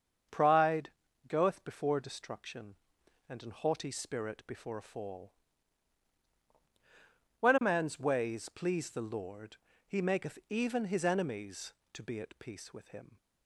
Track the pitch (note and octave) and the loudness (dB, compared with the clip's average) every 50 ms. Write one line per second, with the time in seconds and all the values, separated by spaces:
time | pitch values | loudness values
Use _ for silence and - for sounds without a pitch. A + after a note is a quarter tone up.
0 | _ _ _ _ _ _ - - D3+ D3+ D#3 D#3+ D#3+ D#3+ D#3+ D#3+ D3+ - _ _ | _ _ _ _ _ _ 0 4 6 8 8 8 6 6 2 0 -4 -8 _ _
1 | _ _ _ _ _ C3 - D#3 F3 G3 F3+ - _ - - - - C#3+ D3 C#3+ | _ _ _ _ _ -2 2 4 4 4 2 -2 _ -14 -8 -2 0 2 2 2
2 | C3 C3+ - - - - A#2 - - - - B2 G#2+ G#2 G2 _ _ _ _ _ | 0 -6 -12 -12 -10 -10 -10 -10 -10 -14 -12 -12 -14 -14 -18 _ _ _ _ _
3 | _ _ _ _ _ - C3 A2+ A#2 A#2 G2+ - - D#3 D#3 - - C#3+ B2 - | _ _ _ _ _ -12 -12 -10 -10 -12 -12 0 2 2 2 2 -2 -8 -8 -8
4 | - - C#3+ B2 A2 G#2+ G#2+ - - - A#2+ - - B2 A2+ G#2+ - - - B2 | -8 -6 -4 -4 -4 -4 -6 -8 -10 -12 -12 -10 -8 -8 -8 -8 -10 -12 -10 -10
5 | G#2 G2+ F#2+ F#2 F#2+ G2+ _ _ _ _ _ _ _ _ _ _ _ _ _ _ | -8 -8 -10 -12 -14 -18 _ _ _ _ _ _ _ _ _ _ _ _ _ _
6 | _ _ _ _ _ _ _ _ _ _ _ _ _ _ _ _ _ _ - - | _ _ _ _ _ _ _ _ _ _ _ _ _ _ _ _ _ _ -20 -20
7 | - _ _ _ _ _ _ _ - A#3+ C4 C4+ B3 G#3 F3 E3+ E3 D3+ - - | -20 _ _ _ _ _ _ _ 6 6 6 8 6 6 4 4 2 0 -4 0
8 | C3 C#3+ C3+ B2 A#2 A#2 A2+ A2 - - _ - F3 F3 F3+ E3+ C#3 - - B2 | 2 2 4 4 2 0 -2 -6 -8 -12 _ -2 -2 0 0 0 -2 -4 -6 -6
9 | A2+ G#2+ A2+ G#2+ F#2 F2+ G2+ G#2 A2 G#2+ - _ _ _ _ _ _ _ - G3 | -4 -4 -4 -4 -4 -6 -10 -12 -14 -16 -16 _ _ _ _ _ _ _ -2 0
10 | F3+ F#3 F#3+ F#3 - D3+ - - _ _ G#3 A3+ A#3+ A#3+ A#3+ B3 A3+ F3+ G3+ F3+ | 2 2 0 0 -2 -6 -10 -12 _ _ -2 0 0 0 0 -2 0 0 0 2
11 | E3+ F3 F#3 G3 F#3 C#3+ A2+ G2+ G#2 G2 F#2+ - - - _ _ _ _ - - | 4 4 4 4 2 0 -2 -6 -8 -10 -10 -12 -12 -14 _ _ _ _ -16 -12
12 | A2 A2+ A#2+ G#2+ - _ - _ - B2+ G#2 F#2 - - - A2 - _ - G#2+ | -8 -6 -6 -6 -6 _ -12 _ -14 -14 -12 -12 -14 -16 -16 -16 -16 _ -16 -16
13 | A#2 - A2 _ _ _ _ _ _ | -16 -16 -20 _ _ _ _ _ _